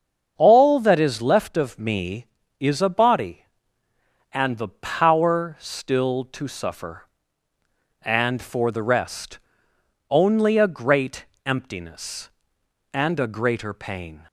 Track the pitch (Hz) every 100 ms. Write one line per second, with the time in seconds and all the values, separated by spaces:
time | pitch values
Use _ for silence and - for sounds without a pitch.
0 | _ _ _ _ 165 233 294 285 220 165
1 | 156 110 120 202 - 170 135 - 110 104
2 | 90 104 - _ _ _ 139 143 190 180
3 | 233 202 95 - _ _ _ _ _ _
4 | _ _ _ 135 135 113 107 _ - -
5 | 165 160 170 170 170 151 - - - 131
6 | 131 127 127 - 139 - 92 - 87 82
7 | _ _ _ _ _ _ _ _ _ _
8 | - 113 120 123 - 127 117 113 110 123
9 | 87 - - - _ _ _ _ _ _
10 | _ 143 196 220 214 220 208 143 120 143
11 | 131 - - _ 135 131 - 95 82 78
12 | - - - _ _ _ _ _ _ 139
13 | 151 165 120 104 120 117 107 101 - 95
14 | 85 78 -